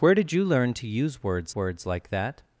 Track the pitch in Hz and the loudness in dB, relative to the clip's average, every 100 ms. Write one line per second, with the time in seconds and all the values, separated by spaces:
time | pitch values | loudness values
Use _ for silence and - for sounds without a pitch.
0 | 160 196 170 170 196 139 123 117 113 110 | 6 4 2 0 2 2 2 -2 -4 -2
1 | 151 135 101 90 82 104 95 85 92 90 | -2 -2 -2 -2 -4 -4 -4 -4 -4 -4
2 | - 98 110 - _ _ | -4 -4 -4 -8 _ _